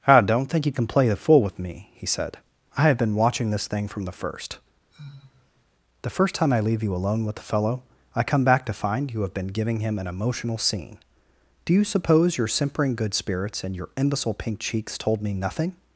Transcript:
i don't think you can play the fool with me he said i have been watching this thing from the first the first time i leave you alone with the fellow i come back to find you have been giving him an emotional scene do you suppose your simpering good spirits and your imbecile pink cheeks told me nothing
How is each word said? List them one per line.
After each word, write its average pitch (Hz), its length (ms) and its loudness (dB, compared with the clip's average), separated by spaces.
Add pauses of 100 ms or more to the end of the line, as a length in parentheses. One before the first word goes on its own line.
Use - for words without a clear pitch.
i 135 140 10
don't 110 260 0
think 156 180 0
you 143 60 0
can 120 160 -2
play 135 200 4
the 107 80 4
fool 156 260 6
with 101 180 -4
me 90 340 -10
he - 120 -14
said - 340 -6 (360)
i 147 120 4
have 139 100 4
been 110 180 0
watching 113 360 2
this 104 160 -4
thing 104 200 -4
from 98 180 -8
the 90 60 -6
first - 460 -10 (1500)
the - 60 -4
first - 260 0
time 151 160 2
i 117 100 4
leave 110 220 0
you 98 120 0
alone 101 300 0
with 107 100 -4
the - 80 -14
fellow 110 400 -2 (320)
i 117 80 0
come 139 200 2
back 127 220 4
to 104 80 -2
find 117 400 -4
you 113 80 -4
have 95 120 -4
been 95 160 -4
giving 110 320 -2
him 107 180 -2
an 92 80 -6
emotional 113 500 -4
scene - 420 -6 (680)
do 170 60 4
you 202 120 6
suppose 170 540 2
your 113 80 0
simpering 139 480 -2
good 107 180 -2
spirits 98 500 -4
and 95 140 -6
your 87 200 -8
imbecile 135 360 0
pink 107 260 -6
cheeks - 380 -6
told 110 240 -2
me 104 140 -4
nothing 123 420 -4 (200)